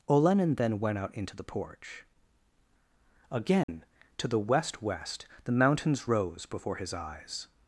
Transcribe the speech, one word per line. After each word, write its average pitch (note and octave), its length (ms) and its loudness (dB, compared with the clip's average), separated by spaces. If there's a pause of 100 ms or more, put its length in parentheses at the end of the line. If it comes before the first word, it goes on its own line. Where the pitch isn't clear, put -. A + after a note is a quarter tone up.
Olenin E3 480 6
then A2 240 0
went G#2+ 180 0
out G2 180 -4
into G#2 200 -6
the - 80 -10
porch. - 600 -8 (1200)
Again, B2 560 0 (320)
to - 100 -4
the A#2 120 2
west B2 420 0
west, G2 440 -6 (200)
the B2+ 60 -2
mountains C3+ 580 2
rose F#2+ 380 0
before G2 320 -8
his F#2 160 -8
eyes. D#2 560 -12 (180)